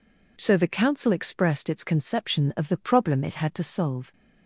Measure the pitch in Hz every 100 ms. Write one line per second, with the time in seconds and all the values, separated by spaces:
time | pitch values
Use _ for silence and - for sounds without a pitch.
0 | _ _ _ - - 190 170 - 247 285
1 | 240 180 - - 175 147 - 156 - 156
2 | - 233 - - 143 - 151 185 - 247
3 | 240 135 156 - 156 - 170 - 160 127
4 | 127 _ _ _